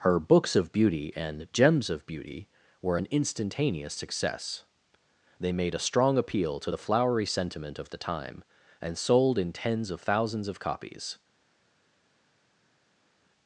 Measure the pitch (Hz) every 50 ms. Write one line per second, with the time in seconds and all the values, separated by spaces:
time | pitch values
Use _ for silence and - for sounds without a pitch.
0 | - 92 90 85 80 - 160 175 170 - - 107 87 - - 107 110 104 82 76
1 | 73 78 - - 82 78 76 76 82 - - 113 123 151 165 147 113 - 85 76
2 | _ - 80 73 - - 69 80 101 _ _ _ _ _ _ _ - 92 87 85
3 | 92 - 143 147 147 - - - 110 98 - - 147 139 92 76 71 76 - -
4 | - - - - - - - - - - - - - _ _ _ _ _ _ _
5 | _ _ _ _ _ _ _ _ 90 90 90 90 90 87 82 82 - - - 123
6 | 127 135 135 127 - - - 107 87 78 71 71 - - 80 - - - 104 117
7 | 123 123 123 113 104 - - 101 92 90 - 82 73 73 71 - 76 - - -
8 | - - 85 78 67 64 - - - _ _ _ _ _ _ _ - 85 85 -
9 | - - 123 127 131 131 127 107 90 85 82 - - 117 113 113 113 95 87 78
10 | - - 101 107 117 110 110 110 101 101 92 - - 85 71 - - - - -
11 | - - - _ _ _ _ _ _ _ _ _ _ _ _ _ _ _ _ _
12 | _ _ _ _ _ _ _ _ _ _ _ _ _ _ _ _ _ _ _ _
13 | _ _ _ _ _ _ _ _ _